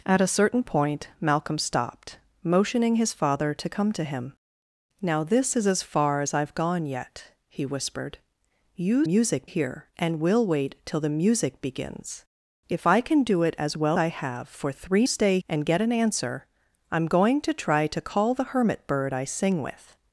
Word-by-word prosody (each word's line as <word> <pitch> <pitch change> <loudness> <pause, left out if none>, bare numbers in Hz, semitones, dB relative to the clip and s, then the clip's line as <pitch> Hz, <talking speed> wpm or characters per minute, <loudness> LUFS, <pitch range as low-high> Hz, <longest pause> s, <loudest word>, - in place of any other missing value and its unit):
At 190 0 +4
a 190 - +5
certain 210 +6 +3
point 150 -5 -1
Malcolm 150 -1 0
stopped, - - -3 0.3
motioning 210 +7 +3
his 225 -1 +2
father 150 0 0
to 175 +4 -6
come 205 +4 0
to 170 - -4
him. 135 -3 -7 0.7
"Now 155 -5 0
this 255 - +2
is 230 -4 +1
as 190 -2 +2
far 145 -2 +1
as 145 - -2
I've 145 -1 -1
gone 165 -1 -1
yet," 130 -2 -9 0.2
he 140 - -6
whispered. 135 0 -5 0.6
"You 230 - +2
music 200 - +2
here, 150 -6 -5
and 165 -2 -2
we'll 215 +8 +3
wait 140 -5 -1
till 155 - -3
the 155 0 -1
music 170 - +2
begins. 135 -3 -8 0.4
If 175 -1 -4
I 205 +7 +7
can 295 0 +3
do 195 -7 +2
it 160 -2 +1
as 150 +1 -2
well 155 +2 +1
I 165 -2 +3
have 135 -6 -6
for 145 - -6
three 195 - +1
stay, 210 -9 +3
and 150 -2 -2
get 165 +3 +3
an 225 +2 +2
answer, 230 -3 0 0.5
I'm 165 -1 +1
going 205 - +4
to 320 +1 -1
try 155 - +1
to 165 - -5
call 215 +8 0
the 265 -1 -3
Hermit 250 -5 0
bird 135 -2 -1
I 130 +1 -3
sing 175 +4 -1
with. - - -12
165 Hz, 185 wpm, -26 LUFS, 150-210 Hz, 0.7 s, I